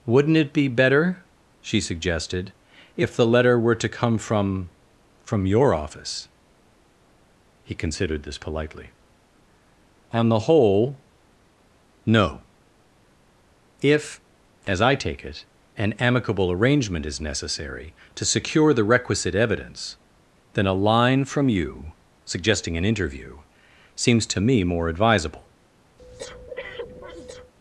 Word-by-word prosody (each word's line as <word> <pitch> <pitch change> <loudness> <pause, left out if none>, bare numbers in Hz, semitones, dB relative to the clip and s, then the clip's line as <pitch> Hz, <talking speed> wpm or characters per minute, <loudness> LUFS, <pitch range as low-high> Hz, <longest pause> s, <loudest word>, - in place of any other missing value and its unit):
"Wouldn't 145 +7 +4
it 155 -3 +2
be 150 -3 +2
better," 135 +8 +2 0.3
she - - -1
suggested, 90 +2 -5 0.4
"if - - -2
the 120 - +4
letter 120 +1 +5
were 115 0 +2
to 115 0 -3
come 115 -1 -1
from 100 -4 -3 0.5
from 105 -4 -3
your 100 +4 +4
office?" - - -8 1.3
He - - -12
considered 75 -2 -5
this - - -11
politely. 80 0 -11 1.2
"On 115 0 +2
the 110 -1 +1
whole: 125 -3 +4 1.0
no. 110 -4 +2 1.4
If, 150 +2 +1 0.4
as - - -2
I - - +5
take - - -7
it, - - -13 0.3
an 100 - -2
amicable 115 -6 +1
arrangement 100 - +1
is 70 -3 -7
necessary - - -7 0.2
to - - -6
secure 155 -2 +3
the 110 -5 +1
requisite 125 +3 +1
evidence - - -3 0.6
then - - 0
a 95 - +1
line 120 +7 +3
from 140 +1 -1
you, 85 - -3 0.3
suggesting 85 - -1
an 85 - -2
interview, 90 -11 -4 0.6
seems 115 -3 +3
to 90 - -2
me 120 -1 +3
more 85 -1 -2
advisable." 105 +6 0
115 Hz, 115 wpm, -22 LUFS, 95-125 Hz, 1.4 s, letter